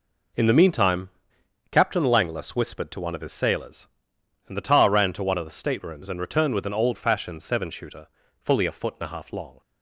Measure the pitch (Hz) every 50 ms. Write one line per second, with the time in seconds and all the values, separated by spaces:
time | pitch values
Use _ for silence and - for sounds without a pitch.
0 | _ _ _ _ _ _ _ - 110 110 117 143 185 190 - - 104 92 90 90
1 | 92 95 _ _ _ _ _ _ _ _ _ _ _ _ - 151 190 - - 185
2 | 151 127 120 113 92 82 80 78 76 - - 123 117 - - - 85 - - 98
3 | 87 85 85 78 80 78 - - 127 117 98 80 65 65 - - - _ _ _
4 | _ _ _ _ _ _ _ _ _ _ 98 101 - - 143 139 117 104 101 104
5 | 101 92 90 - 98 95 92 90 82 78 - - - 147 131 104 - 85 80 73
6 | 92 95 92 87 90 - - 156 156 147 117 101 92 101 101 107 117 127 113 -
7 | - 117 110 101 - - 85 80 - - 123 110 95 82 - - - 76 - 76
8 | 76 _ _ _ _ _ _ _ _ - 139 113 92 82 - - - 113 - _
9 | - 76 - 82 - - - 95 80 69 65 64 _ _ _ _